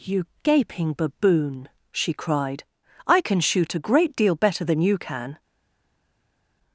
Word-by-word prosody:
"You 190 -2 -3 0.2
gaping 235 - +1
baboon," 150 -4 0 0.2
she 165 - -1
cried, 145 -3 -4 0.4
"I 365 - +6
can 200 - 0
shoot 175 +1 +1
a - - -1
great 290 - +2
deal 210 -5 +3
better 175 +1 0
than 160 -1 0
you 200 +3 +3
can!" 130 -3 -9
170 Hz, 135 wpm, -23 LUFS, 150-205 Hz, 0.4 s, I